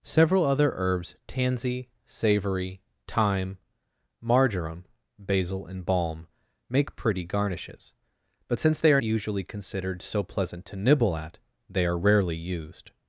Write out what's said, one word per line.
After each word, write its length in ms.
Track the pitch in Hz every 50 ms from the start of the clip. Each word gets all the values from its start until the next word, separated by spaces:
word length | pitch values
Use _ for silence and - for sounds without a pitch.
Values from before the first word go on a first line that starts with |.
| _
Several 400 | - - 160 165 156 185 190 165
other 280 | 139 139 131 147 139 -
herbs 400 | - 92 92 92 90 87 - - _ _
tansy, 600 | - - 127 127 127 127 120 - 123 123 123 123 _ _ _ _
savory, 760 | _ - - - 107 104 104 95 101 95 92 92 92 92 - _ _ _ _ _
thyme, 500 | - - 113 110 101 98 95 95 92 95 _ _ _ _ _ _ _ _ _ _ _ _ _
marjoram, 640 | 120 117 120 131 135 127 101 90 80 80 82 87 87 _ _ _ _ _ _ -
basil, 460 | 101 92 98 95 90 85 95 95 -
and 200 | 78 95 95 85
balm 420 | - 95 90 85 82 80 80 80 _ _ _ _ _ _ _ _ _
make 260 | 120 135 143 - _
pretty 280 | - - 120 95 92 87
garnishes, 680 | 85 - 101 101 101 92 82 - - - - - - _ _ _ _ _ _ _ _ _ _ _
but 120 | _ 123 -
since 220 | - 156 156 -
they 120 | - 156
are 100 | 143 139
usually 400 | 120 110 110 110 - 110 101 98
considered 580 | 92 - - 104 98 - - 98 90 95 90 87
so 220 | - - - 104
pleasant 420 | 95 - - 107 95 - - 87 -
to 100 | - -
nibble 400 | 95 98 123 151 135 123 98 82
at, 220 | 80 78 78 - _ _ _ _ _ _ _
they 160 | - 95 90
are 140 | 87 87 87
rarely 380 | 90 101 104 104 95 87 82
used. 540 | 82 82 90 90 85 78 80 - - - - _ _ _